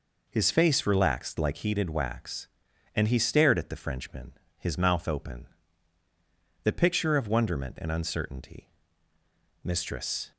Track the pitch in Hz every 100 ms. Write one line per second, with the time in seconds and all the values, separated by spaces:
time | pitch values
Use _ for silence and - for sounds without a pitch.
0 | _ _ _ 113 98 - 170 139 - 98
1 | 90 64 - - 76 - 107 101 90 80
2 | 64 62 - - - _ _ _ _ -
3 | 107 120 - - 156 92 - 73 - 64
4 | - 67 62 - _ _ 90 80 90 87
5 | - 71 - 62 62 _ _ _ _ _
6 | _ _ _ _ _ _ 110 - 175 -
7 | 160 147 113 113 110 76 65 - 82 82
8 | 82 82 - 67 - - _ _ _ _
9 | _ _ _ _ _ _ 95 85 - 64
10 | - - -